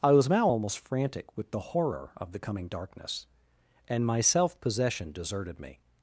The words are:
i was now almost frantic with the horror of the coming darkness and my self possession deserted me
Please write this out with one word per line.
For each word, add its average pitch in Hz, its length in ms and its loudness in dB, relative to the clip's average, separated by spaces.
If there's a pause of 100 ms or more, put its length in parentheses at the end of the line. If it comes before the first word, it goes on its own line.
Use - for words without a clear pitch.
i 143 100 8
was 139 160 8
now 214 180 4
almost 110 340 0
frantic - 580 -4
with - 140 -8
the - 240 -6
horror 113 440 -2
of 87 160 -10
the 95 80 -10
coming 98 280 -6
darkness - 600 -10 (600)
and 120 160 0
my 117 180 2
self 170 380 2
possession 113 520 -2
deserted 87 480 -8
me 67 180 -14 (240)